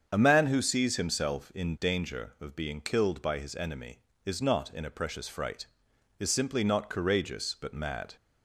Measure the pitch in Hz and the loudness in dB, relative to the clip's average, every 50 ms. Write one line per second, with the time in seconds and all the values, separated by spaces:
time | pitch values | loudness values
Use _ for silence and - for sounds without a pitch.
0 | _ _ - 101 120 139 147 156 156 135 135 135 123 - - 127 127 120 - - | _ _ 2 6 8 8 8 8 8 6 2 2 0 2 2 2 2 2 0 0
1 | 87 85 - - 80 73 71 69 - - - 92 90 85 82 - - 90 90 90 | -2 -2 0 0 0 -2 -2 -4 -6 -10 -6 -4 -2 -2 -2 0 0 0 0 0
2 | 87 - 67 64 57 - - _ 78 73 69 - 80 73 73 76 - - - 117 | -2 -4 -6 -10 -10 -12 -14 _ -14 -12 -6 -6 -6 -6 -6 -6 -6 0 2 4
3 | 107 98 82 69 - 80 76 71 71 71 - - 85 82 76 65 60 60 60 _ | 4 2 2 0 -2 -2 -2 -2 -6 -8 -6 -6 -6 -6 -6 -8 -10 -14 -16 _
4 | _ _ _ _ _ 98 92 87 131 139 120 80 - - - 82 78 73 - - | _ _ _ _ _ -6 -4 -2 0 2 2 0 -2 -6 -8 -8 -8 -8 -4 -4
5 | 82 76 - 71 67 - - - 71 60 50 - - _ _ _ _ _ _ _ | -4 -4 -4 -8 -10 -10 -6 -4 -4 -4 -4 -8 -14 _ _ _ _ _ _ _
6 | _ _ _ _ 104 - - 127 131 139 139 127 104 104 104 104 104 - - 98 | _ _ _ _ -2 0 0 0 0 0 0 2 2 4 2 2 0 -2 -4 0
7 | 87 92 101 98 82 - 64 53 - - - _ - 69 - 73 76 73 67 55 | 2 4 4 4 2 -2 -8 -8 -8 -8 -8 _ -10 -10 -8 -6 -6 -4 -4 -6
8 | 50 50 - _ _ _ _ _ | -8 -12 -14 _ _ _ _ _